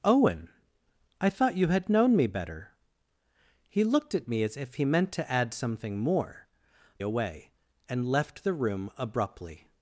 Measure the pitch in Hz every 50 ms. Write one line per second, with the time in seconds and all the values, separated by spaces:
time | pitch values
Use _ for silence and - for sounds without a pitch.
0 | - 196 240 277 254 - 87 78 82 - _ _ _ _ _ _ _ _ _ _
1 | _ _ _ _ 190 196 - - 262 254 175 185 185 160 180 190 185 - 208 220
2 | 240 254 240 180 127 104 92 98 85 85 80 78 - - _ _ _ _ _ _
3 | _ _ _ _ _ _ _ _ _ _ _ _ _ _ _ 202 214 220 254 302
4 | - - - 170 - - 117 110 110 107 - 135 143 123 - - 143 135 151 170
5 | 190 190 - - 151 - 131 127 123 117 - - - 117 113 - - 107 101 101
6 | 113 151 190 170 110 - - - - _ _ _ _ _ _ _ _ _ _ _
7 | 98 104 110 120 113 92 78 76 - _ _ _ _ _ _ _ _ - 127 123
8 | 123 123 135 143 147 - _ - _ 196 180 151 127 107 101 95 98 101 - -
9 | 131 110 107 123 104 95 _ - 90 82 78 - _ _ _ _